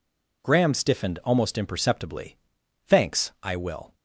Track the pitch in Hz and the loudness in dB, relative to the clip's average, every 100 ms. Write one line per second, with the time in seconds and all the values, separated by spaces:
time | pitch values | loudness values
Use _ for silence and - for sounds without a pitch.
0 | _ _ _ _ - 165 170 127 - 127 | _ _ _ _ 0 4 4 2 0 0
1 | 95 85 123 123 107 - 98 85 - 117 | -2 -4 0 0 0 -4 -6 -2 -2 -2
2 | 82 76 - _ _ _ _ _ _ 190 | -6 -10 -14 _ _ _ _ _ _ 4
3 | 101 - - _ 98 90 87 78 - _ | 4 -4 -6 _ -8 -6 -6 -10 -14 _